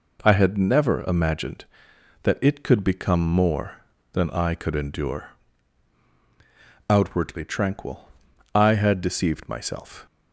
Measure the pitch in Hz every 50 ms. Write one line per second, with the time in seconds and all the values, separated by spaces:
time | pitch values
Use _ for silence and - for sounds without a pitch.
0 | _ _ _ - - 110 101 101 98 92 104 101 95 95 123 151 151 135 82 64
1 | - - 87 85 82 80 80 - - - - - - _ _ _ _ _ _ _
2 | _ _ _ _ _ 104 - - - 143 139 - _ - 127 107 98 101 90 -
3 | - - 90 85 85 82 85 90 92 87 78 67 57 - - - _ _ _ _
4 | _ _ _ 90 87 80 - 87 87 85 85 - - 82 78 76 73 71 71 78
5 | 73 67 67 76 - - - _ _ _ _ _ _ _ _ _ _ _ _ _
6 | _ _ _ _ _ _ _ _ _ _ _ _ - - _ _ _ - 104 101
7 | 98 - - 87 82 - - 85 78 - - - 104 95 95 - - 67 65 -
8 | - _ - _ _ _ _ _ _ _ _ 104 104 107 110 104 104 104 101 92
9 | 90 90 - - 95 82 78 - - - 57 58 - - - 53 - - - -
10 | - _ _ _ _ _